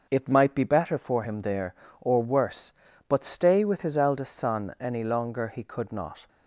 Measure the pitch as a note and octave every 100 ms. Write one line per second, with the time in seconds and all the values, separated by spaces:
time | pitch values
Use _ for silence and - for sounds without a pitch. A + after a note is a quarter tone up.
0 | _ C3+ - C3+ C#3 - B2+ D3 E3+ D#3
1 | - B2 A2 G#2+ G2+ G2 F#2 - - _
2 | - B2 A#2 C3+ A2 - - _ _ _
3 | _ C4+ - - F3 G3 G#3+ G3 E3 D3
4 | C#3+ C3+ C3 - B2+ A2 G2 - B2 A#2+
5 | A2 A#2 A#2+ A#2 A2 B2+ A2+ - A2 G#2+
6 | D#2 - - _